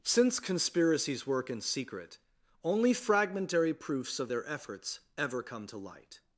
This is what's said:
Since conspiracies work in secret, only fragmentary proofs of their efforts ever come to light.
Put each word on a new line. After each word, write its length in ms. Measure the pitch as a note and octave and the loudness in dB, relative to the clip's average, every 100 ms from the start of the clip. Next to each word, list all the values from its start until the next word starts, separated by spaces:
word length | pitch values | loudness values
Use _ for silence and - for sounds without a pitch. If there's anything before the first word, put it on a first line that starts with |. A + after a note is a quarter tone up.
Since 360 | - A#3 B3 B3 | 4 4 4 2
conspiracies 880 | - F3+ - F3 E3 D3+ - B2 - | -2 -2 0 2 4 4 0 -4 -2
work 220 | C3 B2+ | -2 -2
in 120 | A#2 | -6
secret, 560 | - D3 B2 G2 E2+ - _ _ _ _ | -4 -4 -6 -10 -12 -20 _ _ _ _
only 280 | E3 G#3 B3 | -2 4 4
fragmentary 800 | B3 - G3+ G3+ F#3+ F3+ F3 E3 | 4 4 4 4 -2 0 2 2
proofs 460 | D#3 - C#3 B2+ - | 0 -2 -2 -2 -6
of 100 | B2 | -2
their 200 | A#2+ - | -4 -4
efforts 520 | D3 - G2 - - _ - | -8 -8 -10 -10 -10 _ -6
ever 260 | C#3+ B2 | -4 -4
come 240 | - A#2+ G2+ | -6 -12 -10
to 100 | G#2+ | -12
light. 440 | G2 D2+ _ - _ | -12 -16 _ -20 _